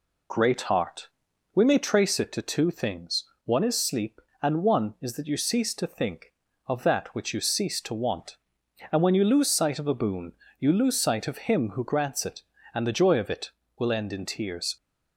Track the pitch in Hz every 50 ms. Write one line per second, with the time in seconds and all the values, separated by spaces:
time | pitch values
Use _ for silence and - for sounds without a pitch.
0 | _ _ _ _ _ _ - 113 113 123 127 - - - 104 92 85 - - -
1 | - _ _ _ _ _ _ _ _ _ _ 185 226 269 285 269 - - - 208
2 | 202 - - - 117 - - 120 - - - - 151 175 - - - 110 92 85
3 | 85 - - - - _ _ _ _ - 117 135 202 247 240 - - - - 117
4 | 104 110 _ - _ _ _ _ - 147 151 165 180 220 220 143 110 107 110 _
5 | 135 127 120 - 147 151 147 139 - - - 240 226 - - - 175 160 - -
6 | 135 101 85 - - _ _ _ _ _ _ _ _ - 127 120 - 175 135 98
7 | - - - 110 - - - 104 - - - - 98 - - - _ - 117 110
8 | 120 120 95 82 - - - _ _ _ _ _ _ _ _ _ - - - 156
9 | 170 185 185 190 202 202 262 285 277 - - - 170 151 - - 147 147 139 117
10 | 123 104 95 90 87 85 _ _ _ - _ _ 131 143 170 202 262 262 240 -
11 | - 143 117 107 - 151 139 - - - 226 175 120 104 98 123 120 - 147 147
12 | 147 139 135 - - - - - _ _ _ _ _ - - 117 117 120 117 -
13 | 175 196 165 120 98 - 87 - - - _ _ _ _ _ _ 123 120 113 110
14 | 107 101 101 95 95 - - - 110 95 87 85 - - - _ _ _ _ _
15 | _ _ _